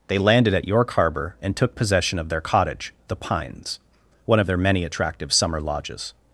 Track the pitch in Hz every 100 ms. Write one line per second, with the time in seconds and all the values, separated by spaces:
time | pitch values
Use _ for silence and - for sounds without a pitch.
0 | - 98 98 120 113 95 - 107 120 -
1 | 82 76 76 - 98 98 127 - 110 92
2 | - 90 80 80 - 107 82 - - _
3 | - - - 87 67 - - - _ _
4 | _ _ - 110 95 90 95 95 82 -
5 | 85 - 76 - 90 80 76 73 - -
6 | - _ _